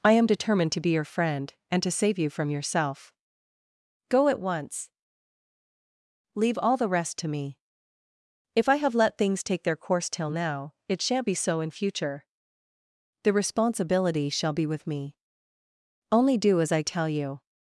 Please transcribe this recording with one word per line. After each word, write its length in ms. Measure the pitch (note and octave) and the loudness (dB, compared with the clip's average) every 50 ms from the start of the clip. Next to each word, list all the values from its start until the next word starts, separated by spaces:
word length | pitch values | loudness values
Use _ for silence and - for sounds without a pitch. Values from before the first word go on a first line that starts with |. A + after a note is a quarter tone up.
| - | 6
'I 80 | G#3+ A3 | 6 6
am 120 | A3+ A#3 | 6 4
determined 460 | G#3+ G#3+ - - - G#3+ F#3+ E3+ D#3+ | 4 2 0 0 0 2 2 2 0
to 100 | - E3 | -2 -2
be 100 | D#3 F3 | 0 0
your 140 | E3 D#3+ D3+ | 0 0 -2
friend, 480 | - - - E3+ D#3+ D3 C#3 C#3 - _ _ _ _ | -4 -2 -2 -2 -2 -2 -4 -6 -10 _ _ _ _
and 140 | F3+ F3+ - | -2 -2 0
to 80 | F#3 | -2
save 260 | E3+ - G#3+ G#3 G#3+ | -2 0 0 0 0
you 120 | F#3 D#3+ D3 | 0 -2 -2
from 200 | - - D3+ D3 | -2 -4 -4 -2
yourself. 640 | D3 C#3+ C#3+ - - E3+ D#3 C#3 C#3 - - - _ _ _ _ _ _ _ _ _ _ _ _ _ _ _ _ _ _ _ _ | -2 -4 -4 -2 -2 -2 -2 -2 -4 -8 -16 -20 _ _ _ _ _ _ _ _ _ _ _ _ _ _ _ _ _ _ _ _
Go 180 | B3 C4 C#4+ D4 | 2 4 4 4
at 100 | C4 - | 2 0
once! 500 | F#3 F#3+ F3+ D#3 C#3+ - - - - _ _ _ _ _ _ _ _ _ _ _ _ _ _ _ _ _ _ _ _ _ _ _ _ _ _ _ _ _ _ | -2 -2 -2 -4 -4 -8 -10 -12 -12 _ _ _ _ _ _ _ _ _ _ _ _ _ _ _ _ _ _ _ _ _ _ _ _ _ _ _ _ _ _
Leave 240 | G#3 A3 A#3 A3+ | -2 -2 -2 0
all 180 | - - A3 C4 | 0 0 0 0
the 140 | B3+ B3 G3 | 0 0 -2
rest 280 | F#3 F3 E3+ - - - | -2 -2 -2 -4 -8 -8
to 80 | - | -6
me. 320 | D#3 D3 D3 C#3+ C#3 C3+ _ _ _ _ _ _ _ _ _ _ _ _ _ _ _ _ _ _ _ _ | -6 -4 -4 -6 -8 -10 _ _ _ _ _ _ _ _ _ _ _ _ _ _ _ _ _ _ _ _
If 120 | A3+ A3+ | 0 2
I 100 | - C#4 | 2 2
have 180 | D4 D4 C#4 A3+ | 2 2 0 2
let 220 | A#3 A3 G3+ - | 2 2 2 2
things 260 | - G#3 G3 G3 F#3+ - | 0 0 0 0 -2 -2
take 200 | - F#3+ E3+ - | -4 -4 -2 0
their 120 | F3 D#3+ | -2 -2
course 340 | - - - F#3 F3 E3+ - | -2 -2 -2 -2 -2 0 -4
till 220 | - - D#3+ D3+ | -6 -6 -4 -4
now, 420 | D3+ E3+ E3+ D#3+ D3 C#3 C#3 D3+ _ _ _ - | -4 -4 -4 -4 -4 -6 -8 -12 _ _ _ -6
it 120 | F#3+ E3+ | -4 -4
shan't 260 | - - B3 C4 B3+ | -2 -2 -2 0 0
be 100 | G#3 F#3 | -2 -2
so 240 | - - G3 E3 D#3+ | -2 -2 -2 -2 -2
in 120 | D#3+ E3 | -2 -4
future. 540 | - - G3+ G3 - - E3+ C#3+ C#3 C#3+ _ _ _ _ _ _ _ _ _ _ _ _ _ _ _ _ _ _ _ _ - | -4 -4 -4 -4 -2 -2 -4 -4 -6 -8 _ _ _ _ _ _ _ _ _ _ _ _ _ _ _ _ _ _ _ _ 0
The 100 | G#3+ G3 | 2 2
responsibility 960 | G#3 G3 - - - A3 A#3 A3+ - F3+ D#3 F#3 F#3 F#3 F3+ D#3+ D#3 C#3+ C#3+ | 2 0 0 0 0 0 0 0 -2 0 0 2 2 2 2 0 0 -2 -2
shall 240 | - - - D#3 D3 | -4 -2 -2 -2 0
be 120 | E3+ D#3+ | 0 -2
with 220 | D3+ D#3 D3 _ | -2 -4 -6 _
me. 300 | D#3+ D3+ C#3+ C#3 C#3+ - _ _ _ _ _ _ _ _ _ _ _ _ _ _ _ _ _ _ _ | -6 -6 -6 -6 -10 -12 _ _ _ _ _ _ _ _ _ _ _ _ _ _ _ _ _ _ _
Only 260 | G#3+ A3+ B3+ C#4 C4 | 2 4 4 4 2
do 240 | G#3 - G#3 F#3+ E3+ | 4 4 4 4 4
as 100 | E3 D3+ | 4 2
I 100 | E3+ D#3 | 2 0
tell 280 | D3+ - - F3+ D#3+ D#3 | 0 -2 -2 -2 -2 0
you. 320 | D3+ D3 C#3+ C3+ C#3 C#3+ _ _ _ _ | 0 -2 -2 -4 -8 -10 _ _ _ _